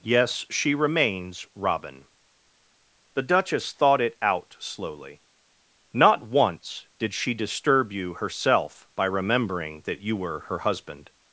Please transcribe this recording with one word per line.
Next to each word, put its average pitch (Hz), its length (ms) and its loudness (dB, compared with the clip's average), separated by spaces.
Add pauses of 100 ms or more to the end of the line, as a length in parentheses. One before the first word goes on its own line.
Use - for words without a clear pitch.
"Yes, 120 460 2
she - 240 0
remains 131 720 0 (100)
Robin." 78 500 -2 (1080)
The 131 80 0
Duchess 170 500 0
thought 139 280 4
it 117 200 0
out 98 380 0
slowly. 73 640 -10 (680)
"Not 165 300 4
once 113 640 0 (120)
did 110 160 -4
she - 180 -4
disturb 113 600 0
you 90 220 -6
herself 101 800 -2
by 95 120 0
remembering 95 760 -2
that 90 180 -6
you 107 160 -4
were 82 320 -6
her 87 120 -4
husband." 78 520 -6 (200)